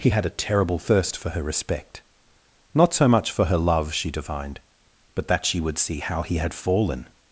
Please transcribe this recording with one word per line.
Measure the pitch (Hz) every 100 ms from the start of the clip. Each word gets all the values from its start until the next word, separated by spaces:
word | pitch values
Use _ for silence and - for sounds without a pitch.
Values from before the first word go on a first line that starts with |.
He | 131
had | 110
a | 87
terrible | - - 104 90 87
thirst | - 104 87 -
for | -
her | 82
respect. | 73 - - 73 - - _ _ _ _ _ _ _
Not | 143 170
so | - 135
much | 117 -
for | -
her | 85 87
love, | 85 80 76
she | - 80
divined, | 76 73 76 71 69 _ _ _ _ _
but | - -
that | 90
she | - 90
would | 80 76
see | - 76
how | - 82
he | 80 85
had | 82
fallen! | - - 95 98 64 - _ _